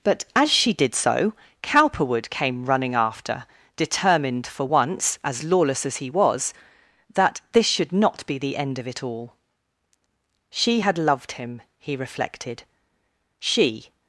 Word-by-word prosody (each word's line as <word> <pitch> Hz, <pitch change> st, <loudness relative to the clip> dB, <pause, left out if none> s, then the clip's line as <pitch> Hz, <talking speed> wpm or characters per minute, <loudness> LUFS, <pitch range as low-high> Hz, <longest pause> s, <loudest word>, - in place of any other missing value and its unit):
But -, -, +1 dB
as 290 Hz, -, +5 dB
she 245 Hz, -6 st, +5 dB
did 135 Hz, -, 0 dB
so 210 Hz, +2 st, +2 dB, 0.3 s
Cowperwood 150 Hz, -, +2 dB
came 125 Hz, -3 st, -2 dB
running 130 Hz, -2 st, 0 dB
after, 110 Hz, -1 st, -2 dB, 0.3 s
determined 155 Hz, -7 st, +1 dB
for 140 Hz, -, -6 dB
once, 155 Hz, +6 st, +1 dB
as 135 Hz, -2 st, -4 dB
lawless 160 Hz, -6 st, +1 dB
as 135 Hz, -, -4 dB
he 135 Hz, -, -8 dB
was, 190 Hz, +10 st, +1 dB, 0.6 s
that -, -, +2 dB
this 230 Hz, -2 st, +6 dB
should 180 Hz, -4 st, +1 dB
not 205 Hz, +3 st, +1 dB
be 145 Hz, -, -4 dB
the 135 Hz, 0 st, -5 dB
end 135 Hz, -2 st, -4 dB
of 130 Hz, -1 st, -9 dB
it 125 Hz, +1 st, -9 dB
all. 120 Hz, -1 st, -9 dB, 1.2 s
She 235 Hz, -1 st, +2 dB
had 200 Hz, -4 st, +1 dB
loved 145 Hz, -5 st, 0 dB
him, 120 Hz, -1 st, -12 dB, 0.2 s
he 145 Hz, -1 st, -7 dB
reflected. 130 Hz, -2 st, -8 dB, 0.7 s
She -, -, 0 dB
140 Hz, 145 wpm, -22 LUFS, 125-185 Hz, 1.2 s, this